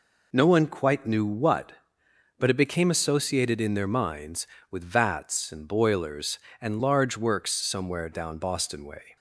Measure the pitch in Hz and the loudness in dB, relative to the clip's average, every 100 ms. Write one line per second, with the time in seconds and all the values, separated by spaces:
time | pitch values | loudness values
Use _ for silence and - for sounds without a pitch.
0 | _ _ _ 123 160 170 156 - 139 143 | _ _ _ 4 6 6 4 2 0 2
1 | 113 110 104 104 151 85 - - _ _ | 0 0 0 0 2 0 -4 -20 _ _
2 | _ _ _ _ 127 127 139 - 175 160 | _ _ _ _ 2 4 2 2 2 2
3 | - 143 - 139 123 113 110 101 98 120 | 2 0 0 0 0 0 0 0 0 0
4 | 98 76 76 85 - - _ 92 87 110 | -2 -6 -10 -10 -10 -16 _ -10 0 2
5 | 113 80 - - - 78 78 104 113 98 | 2 0 -6 -8 -8 -12 -4 2 2 2
6 | 78 73 73 - - - 113 107 131 143 | -2 -6 -8 -8 -14 -10 -6 -2 0 2
7 | 131 110 113 98 - - - 98 92 87 | 0 -2 -2 -2 -4 -6 -4 -6 -6 -6
8 | 82 82 82 78 92 90 - 73 73 76 | -6 -8 -10 -6 -6 -4 -6 -8 -14 -16
9 | - - | -20 -20